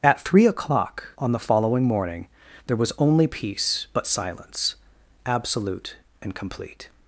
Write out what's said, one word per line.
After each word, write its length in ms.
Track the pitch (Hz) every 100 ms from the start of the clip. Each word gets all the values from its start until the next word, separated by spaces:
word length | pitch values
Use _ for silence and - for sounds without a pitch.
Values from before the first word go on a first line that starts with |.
At 160 | 147 135
three 280 | - 185 226
o'clock 640 | - - 135 - - - -
on 140 | 127
the 80 | 117
following 420 | - 110 113 123
morning 460 | 127 104 90 85 90 _ - - -
there 80 | 113
was 160 | 117 -
only 280 | 151 156 160
peace 640 | - 107 98 - - -
but 140 | - -
silence, 680 | - 92 85 - - - - _ _ _ _ 127
absolute 720 | 123 - 120 98 92 - - _ _
and 140 | 92 -
complete. 520 | 95 - 85 - - _